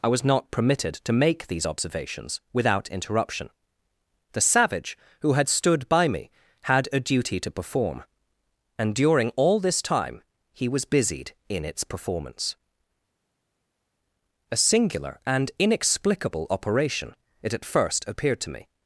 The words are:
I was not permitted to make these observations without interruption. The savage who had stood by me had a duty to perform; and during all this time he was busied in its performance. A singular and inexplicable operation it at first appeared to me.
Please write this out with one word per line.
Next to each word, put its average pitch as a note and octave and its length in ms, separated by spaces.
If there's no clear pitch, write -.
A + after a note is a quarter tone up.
I A#2 40
was A#2+ 160
not C3+ 260
permitted A#2+ 540
to A2+ 100
make D#3 340
these E2+ 200
observations D2+ 720
without A2+ 360
interruption. - 600
The G#2+ 100
savage - 560
who D3 120
had C#3 160
stood E3 400
by E3+ 180
me F2+ 240
had C3 300
a C3+ 60
duty B2 420
to E2 100
perform; F#2 520
and G#2+ 180
during C3+ 400
all F3+ 240
this F#3 220
time D#2+ 400
he B2 160
was C3 160
busied A#2 460
in F2 160
its - 180
performance. E2+ 720
A A#2 60
singular E3 720
and C3 320
inexplicable G3 920
operation G#2+ 640
it G#2 120
at A#2 100
first - 420
appeared A#2+ 360
to - 80
me. A#1+ 180